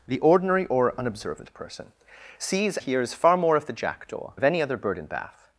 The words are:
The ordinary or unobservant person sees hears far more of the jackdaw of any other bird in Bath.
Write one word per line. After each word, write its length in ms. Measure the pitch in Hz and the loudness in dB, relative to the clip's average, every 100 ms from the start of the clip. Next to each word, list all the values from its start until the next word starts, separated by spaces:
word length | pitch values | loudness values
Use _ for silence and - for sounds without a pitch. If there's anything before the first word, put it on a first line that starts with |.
| - | -4
The 120 | 131 | 2
ordinary 460 | 156 180 185 185 185 | 6 6 4 0 2
or 260 | 127 123 - | 2 2 0
unobservant 560 | 123 101 87 78 - | -6 -6 -8 -10 -14
person 340 | - 78 - - _ _ - - - | -16 -14 -14 -18 _ _ -20 -20 -12
sees 400 | - 190 208 - | -4 0 0 -2
hears 340 | - 131 120 | -2 -2 -2
far 240 | - 165 180 | 2 4 4
more 200 | 165 151 | 4 2
of 80 | |
the 80 | 147 | 0
jackdaw 580 | 117 90 - - - - | -6 -6 -6 -12 -12 -12
of 100 | - | 0
any 180 | 135 170 | 2 2
other 140 | 139 117 | -2 -2
bird 220 | 107 87 | -4 -4
in 80 | 76 | -6
Bath. 340 | 64 - _ _ | -10 -10 _ _